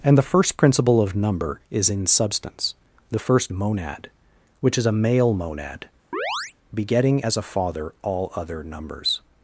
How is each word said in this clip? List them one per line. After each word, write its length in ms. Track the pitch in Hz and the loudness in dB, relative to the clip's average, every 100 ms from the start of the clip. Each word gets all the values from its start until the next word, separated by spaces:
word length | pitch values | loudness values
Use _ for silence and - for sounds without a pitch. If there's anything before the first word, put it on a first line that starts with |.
And 140 | 143 139 | 8 6
the 60 | |
first 340 | 135 180 180 - | 6 2 2 4
principle 440 | 147 135 123 117 | 4 6 4 4
of 140 | 101 | 4
number 460 | 98 104 92 82 69 _ | 0 0 -2 -4 -8 _
is 200 | 110 95 | -2 -2
in 180 | 101 92 | 0 0
substance 680 | - 107 - - - - - _ _ _ | 0 0 -4 -10 -8 -8 -8 _ _ _
the 80 | 113 | -6
first 340 | - 127 - | 2 2 2
monad, 600 | 92 104 107 80 - - _ _ _ _ _ | -4 -2 -2 -6 -10 -16 _ _ _ _ _
which 160 | 131 127 | -2 2
is 80 | |
a 80 | 113 | 0
male 400 | 107 113 123 120 | 2 2 4 2
monad, 540 | 98 82 76 71 71 - _ _ 403 740 880 - _ _ | 0 -4 -8 -10 -14 -18 _ _ -8 -6 -8 -10 _ _
begetting 500 | 110 107 117 135 139 | -8 0 2 4 2
as 140 | 113 110 | 0 -4
a 60 | |
father 520 | - 98 90 82 78 _ | -4 -2 -2 -4 -10 _
all 280 | 107 92 92 - | -4 -4 -4 -6
other 260 | 82 80 | -8 -10
numbers. 580 | 76 78 78 69 - - _ _ | -10 -12 -12 -6 -2 -4 _ _